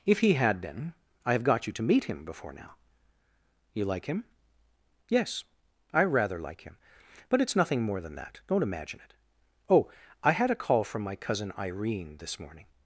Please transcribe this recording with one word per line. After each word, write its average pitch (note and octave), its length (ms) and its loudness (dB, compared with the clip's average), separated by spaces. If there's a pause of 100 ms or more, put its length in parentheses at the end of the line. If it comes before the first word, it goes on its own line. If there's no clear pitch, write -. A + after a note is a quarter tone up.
If G3+ 140 4
he G#3 140 6
had A2 280 2
been, F2+ 320 -8 (320)
I B2 80 2
have A#2+ 100 2
got A#2+ 240 2
you G#2+ 60 -6
to A2+ 100 -4
meet G3+ 220 4
him D#2 200 -8
before D#2+ 280 -12
now." - 220 -18 (960)
"You G#2 120 -2
like F#2+ 200 -4
him?" F3+ 200 -4 (840)
"Yes, - 360 0 (500)
I E3 100 4
rather A2 360 2
like D#2 220 -10
him. - 160 -20 (520)
But B3+ 120 4
it's - 140 -2
nothing D#3 280 2
more G2+ 180 -2
than E2 140 -12
that; - 320 -14
don't F#3+ 160 0
imagine E2+ 360 -6
it. - 140 -20 (560)
Oh, F3 200 6 (340)
I D3 80 6
had A#3+ 200 0
a A#3 40 0
call A#2 280 2
from G#2+ 180 -6
my G2 140 -6
cousin G2+ 420 -6
Irene F#2+ 600 -6
this E2 220 -12
morning. D#2 260 -16 (200)